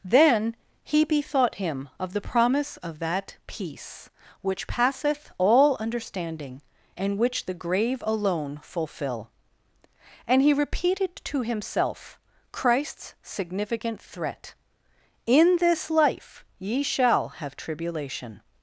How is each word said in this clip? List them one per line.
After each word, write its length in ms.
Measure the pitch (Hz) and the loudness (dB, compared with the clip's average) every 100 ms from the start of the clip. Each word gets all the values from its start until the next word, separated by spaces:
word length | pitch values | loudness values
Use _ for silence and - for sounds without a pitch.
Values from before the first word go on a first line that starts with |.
Then 520 | 180 247 320 226 220 - _ _ | 4 6 6 4 0 -6 _ _
he 220 | - 302 | 0 2
bethought 500 | 311 302 - 277 247 | 2 0 0 0 0
him 340 | - 185 135 135 _ | 0 -4 -4 -8 _
of 140 | 180 | -4
the 80 | 196 | -4
promise 560 | - 233 240 277 285 - | -2 2 2 2 -2 -8
of 220 | 170 151 | -12 -6
that 380 | 165 180 196 - - | -4 -4 -6 -20 -16
peace 600 | - 180 - - - - _ - _ | -8 -8 -8 -14 -14 -18 _ -20 _
which 260 | 190 190 - | -4 -4 -4
passeth 640 | - 247 269 294 294 - - | 0 0 2 -2 -2 -8 0
all 380 | 185 240 294 269 | 4 6 6 4
understanding, 840 | 220 233 - 185 170 160 139 131 _ _ _ - | -2 -4 -6 -6 -4 -6 -8 -12 _ _ _ -4
and 220 | 196 202 | -2 2
which 260 | 247 - | 0 0
the 100 | - | -6
grave 480 | 180 170 185 233 254 | -6 -2 0 0 -2
alone 540 | 214 220 202 170 143 147 | -2 0 0 0 -4 -8
fulfill, 680 | - 175 160 - 139 117 107 _ _ _ _ _ _ _ - - - | -6 -4 -4 -4 -4 -4 -8 _ _ _ _ _ _ _ -20 -20 0
and 160 | 262 | 4
he 100 | 285 | 4
repeated 640 | 285 - - 359 381 370 - | 2 0 0 0 0 -2 -4
to 180 | - 277 | -6 -4
himself 760 | 226 214 - 190 131 - - - _ _ _ | -2 -4 -2 0 0 -2 -14 -20 _ _ _
Christ's 600 | - 247 240 294 - - - | -2 2 2 0 -12 -18 -18
significant 800 | - - 170 185 208 233 226 220 | -12 -8 -4 -4 -4 -4 -4 -8
threat, 540 | - 180 151 - - - _ _ _ _ _ _ - | -12 -6 -6 -6 -18 -20 _ _ _ _ _ _ 4
"In 300 | 269 339 349 | 6 6 6
this 320 | 349 339 - | 4 2 2
life 540 | 320 294 139 - - - _ | 4 4 0 -12 -20 -20 _
ye 240 | 190 254 | -4 -2
shall 460 | 277 - 247 180 131 - | -2 0 2 2 0 -6
have 160 | 143 - | -10 -8
tribulation." 840 | - 156 170 165 139 - 117 101 _ _ | -8 -6 -4 -4 -6 -8 -10 -12 _ _